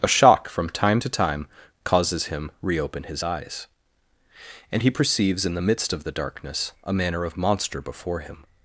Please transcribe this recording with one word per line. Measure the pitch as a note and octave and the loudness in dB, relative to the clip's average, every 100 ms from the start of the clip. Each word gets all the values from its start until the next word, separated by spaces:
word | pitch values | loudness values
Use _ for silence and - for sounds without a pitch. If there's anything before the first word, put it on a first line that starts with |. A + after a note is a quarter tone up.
A | - | 2
shock | - C3+ - - | 8 8 8 2
from | - E2 | -6 -6
time | - G#2 A2+ | 0 4 4
to | B2+ | 0
time | - E2 D2 D2 - - _ | -2 0 -2 -8 -16 -20 _
causes | - F2+ F2 E2+ - | 2 2 4 -2 -4
him | D2+ D2+ _ | -6 -6 _
reopen | F#2+ E2 C#2+ E2 | -2 -2 -2 -6
his | - D#2 | -10 -6
eyes; | E2+ E2 - - - _ _ _ _ _ _ - - - - | -4 -4 -8 -14 -16 _ _ _ _ _ _ -20 -20 -20 -6
and | A2 | 0
he | B2 | 2
perceives | B2+ C#3+ - G2 F#2 F#2+ | 2 0 2 2 2 -2
in | |
the | F2 | 0
midst | F2+ A2+ - | 0 0 -2
of | F2 | -4
the | D#2+ | -4
darkness | D2+ C#2 - C#2+ C#2 - - | -4 -6 -8 -10 -8 -8 -10
a | - | -4
manner | G2 F2+ E2+ | -2 0 -2
of | E2+ F2+ | -4 -2
monster | F#2 G2+ - D2 | 0 0 -2 -6
before | D2 - F2 E2+ | -10 -10 -6 -6
him. | D2 D#2+ - _ | -8 -16 -20 _